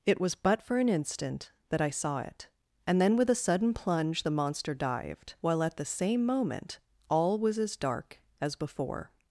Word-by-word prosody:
It 200 Hz, -, +4 dB
was 180 Hz, -2 st, +1 dB
but 210 Hz, +4 st, +3 dB
for 245 Hz, -, -1 dB
an 250 Hz, -1 st, +4 dB
instant 150 Hz, -7 st, -2 dB, 0.2 s
that 160 Hz, 0 st, +1 dB
I 150 Hz, -, +3 dB
saw 140 Hz, 0 st, -2 dB
it, -, -, -11 dB, 0.4 s
and 180 Hz, -, +4 dB
then 195 Hz, +4 st, +6 dB
with 250 Hz, +1 st, +4 dB
a 250 Hz, -, +6 dB
sudden 225 Hz, 0 st, +2 dB
plunge 165 Hz, -6 st, 0 dB
the 160 Hz, -, 0 dB
monster 150 Hz, +1 st, -1 dB
dived, 130 Hz, -3 st, -5 dB
while 165 Hz, -1 st, +2 dB
at 165 Hz, 0 st, -2 dB
the 145 Hz, -, -5 dB
same 225 Hz, +10 st, +1 dB
moment 255 Hz, +1 st, -2 dB, 0.3 s
all 170 Hz, +6 st, +3 dB
was 220 Hz, 0 st, +1 dB
as 215 Hz, -1 st, -1 dB
dark 130 Hz, -4 st, -4 dB, 0.2 s
as 145 Hz, 0 st, -2 dB
before. 155 Hz, -2 st, -6 dB
175 Hz, 195 wpm, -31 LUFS, 150-220 Hz, 0.4 s, then